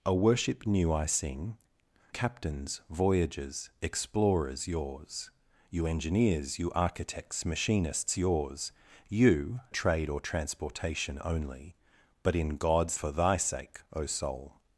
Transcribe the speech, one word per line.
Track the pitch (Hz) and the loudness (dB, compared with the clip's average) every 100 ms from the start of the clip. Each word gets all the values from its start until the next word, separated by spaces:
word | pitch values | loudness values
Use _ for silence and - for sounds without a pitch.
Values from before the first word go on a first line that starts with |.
A | 95 | 2
worship | 92 107 120 - 123 | 4 6 4 0 -2
new | 107 98 85 | 0 2 4
I | 78 | 2
sing, | 76 - 73 67 92 113 _ _ _ _ _ | 0 -2 -4 -6 -8 -10 _ _ _ _ _
Captains, | - 123 123 80 69 67 - _ | -4 -4 -4 -6 -6 -8 -10 _
voyagers, | 80 95 92 80 - 69 69 - _ | 2 4 4 2 -2 -10 -12 -14 _
explorers, | - - - 107 104 92 69 67 - | -6 -6 -4 2 4 4 0 -6 -4
yours, | 82 71 69 78 - - _ _ _ _ | -4 -4 -10 -12 -14 -14 _ _ _ _
You | 85 | -2
engineers, | 80 80 78 98 117 78 69 - | 0 0 0 4 4 2 -2 -4
you | 85 | -2
architects, | - 87 - - - - - | 0 0 -2 -10 -10 -10 -6
machinists, | 87 80 - 107 82 - - - | -4 -2 0 2 0 -2 -4 0
yours, | 92 82 69 69 - _ - - - | 2 2 -2 -8 -12 _ -20 -20 -6
You, | 104 123 76 73 120 - | 6 6 6 0 -8 -8
trade | - 92 80 76 | -2 2 2 0
or | 73 | -4
transportation | - 85 73 - 76 - 85 78 - 67 | -2 -4 -4 -6 -8 -6 -6 -4 -6 -6
only, | 85 82 71 65 80 - _ _ _ _ | -2 -2 -2 -8 -16 -20 _ _ _ _
But | 95 | 0
in | 85 78 76 | 2 0 0
God's | 82 82 82 | 4 4 2
for | - 76 | -2 -4
thy | 76 87 92 | 0 2 2
sake | - 65 65 - _ | 0 -6 -10 -20 _
O | - 73 | -8 -6
soul. | - 73 65 71 _ _ | -4 -6 -6 -14 _ _